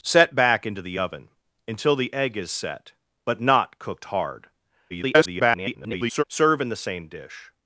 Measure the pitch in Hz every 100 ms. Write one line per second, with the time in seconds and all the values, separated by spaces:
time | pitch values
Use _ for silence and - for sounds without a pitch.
0 | - 170 165 131 123 113 113 98 90 92
1 | 92 71 60 _ _ _ - 110 151 139
2 | 127 135 135 107 87 - 82 71 - _
3 | _ _ - 113 123 135 - _ - 92
4 | - 98 76 62 _ _ _ _ _ 87
5 | 135 123 95 90 117 101 98 - - 90
6 | 117 - 147 - 156 151 123 107 - 90
7 | 80 80 69 - - _